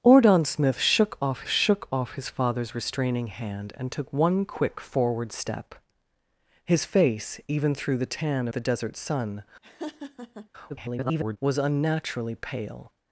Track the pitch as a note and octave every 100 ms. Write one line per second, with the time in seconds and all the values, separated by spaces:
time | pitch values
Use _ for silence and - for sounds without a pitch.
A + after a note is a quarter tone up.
0 | A#3+ C4+ A3 F#3 D3+ - C#3 - - -
1 | G#3 - C#3 B2+ - - - G3+ - C3
2 | B2 - - - B2 A#2+ A#2 A#2+ - -
3 | B2+ A#2+ A2+ A2 A2 G2+ G2+ - B2+ -
4 | C3 C#3 E3 F#3+ G3 - C#3+ - - C#3
5 | A#2+ A#2 A#2 - - A2 - - _ _
6 | _ _ _ _ _ _ - E3+ - G3
7 | D3+ A2 - - - D3 D3 C#3 - C3
8 | B2 - D#3 C3+ A#2+ A#2+ A#2+ A#2+ A2 -
9 | - C#3+ A2 G2+ - - - - D4+ -
10 | C#4 - A#3 G#3+ G#3+ - - C#3 A#2 B2
11 | C3 D3+ A2 G#2+ C#3 C3+ C#3+ C#3+ D#3 D#3
12 | - - A#2 A2+ - A#2 G#2+ A#2 - _
13 | _